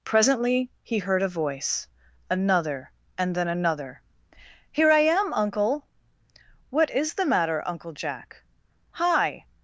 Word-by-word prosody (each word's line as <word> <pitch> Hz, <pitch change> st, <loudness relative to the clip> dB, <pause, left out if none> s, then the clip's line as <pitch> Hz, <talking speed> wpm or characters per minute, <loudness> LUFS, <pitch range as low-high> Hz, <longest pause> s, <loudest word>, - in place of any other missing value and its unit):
Presently 250 Hz, +2 st, +3 dB
he 230 Hz, -, -3 dB
heard 190 Hz, -1 st, 0 dB
a 195 Hz, -, +2 dB
voice, 150 Hz, -6 st, -2 dB, 0.4 s
another, 175 Hz, -8 st, 0 dB, 0.3 s
and 180 Hz, -1 st, 0 dB
then 175 Hz, -1 st, 0 dB
another. 165 Hz, -6 st, -2 dB, 0.7 s
"Here 310 Hz, 0 st, +5 dB
I 305 Hz, -1 st, +7 dB
am, 350 Hz, +6 st, +3 dB
Uncle!" 210 Hz, +7 st, 0 dB, 0.9 s
"What 310 Hz, +3 st, +2 dB
is 305 Hz, +4 st, -1 dB
the 380 Hz, -, 0 dB
matter, 165 Hz, -, +1 dB
Uncle 170 Hz, -1 st, -6 dB
Jack?" 145 Hz, -, -8 dB, 0.5 s
"Hi! 345 Hz, +1 st, +1 dB
195 Hz, 125 wpm, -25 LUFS, 170-275 Hz, 0.9 s, I